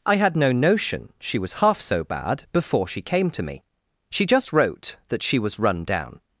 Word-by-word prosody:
I 205 - +3
had 200 -3 +2
no 140 -4 +3
notion 165 - +1
she - - -3
was 95 -1 -3
half 210 0 +3
so 80 - +1
bad - - -5
before 170 - 0
she 90 - -7
came 180 0 0
to 120 - -4
me. 70 -4 -10 0.5
She 200 - +1
just 260 +6 +6
wrote - - 0
that - - -4
she 140 - +1
was 105 -3 -3
run 100 -7 0
down. - - -5
150 Hz, 205 wpm, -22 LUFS, -, 0.5 s, just